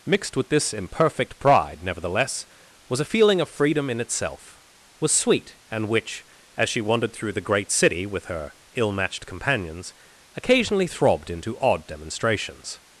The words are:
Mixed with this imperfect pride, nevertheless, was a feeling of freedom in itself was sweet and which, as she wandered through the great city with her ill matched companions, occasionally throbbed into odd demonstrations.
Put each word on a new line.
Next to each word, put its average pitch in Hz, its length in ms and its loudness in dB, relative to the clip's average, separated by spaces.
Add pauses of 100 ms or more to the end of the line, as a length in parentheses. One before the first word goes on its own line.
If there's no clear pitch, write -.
Mixed 196 300 -2
with 131 140 0
this 147 240 2
imperfect 117 640 -2
pride, 82 440 4
nevertheless, 92 640 -2 (440)
was 127 100 -2
a 147 60 -2
feeling 208 340 4
of 151 80 0
freedom 143 420 0
in 120 120 -4
itself - 600 -6 (400)
was 156 100 0
sweet - 460 0 (120)
and 110 200 -4
which, - 360 -2 (320)
as 113 120 2
she - 100 -2
wandered 113 340 0
through 107 200 -6
the 104 80 -2
great 101 300 0
city 92 340 2
with 101 200 -6
her 78 280 -8 (200)
ill 110 180 0
matched 98 340 -4
companions, 90 680 -6 (420)
occasionally 208 520 2
throbbed 101 420 2
into 87 300 -8
odd 101 280 2
demonstrations. - 960 -6 (180)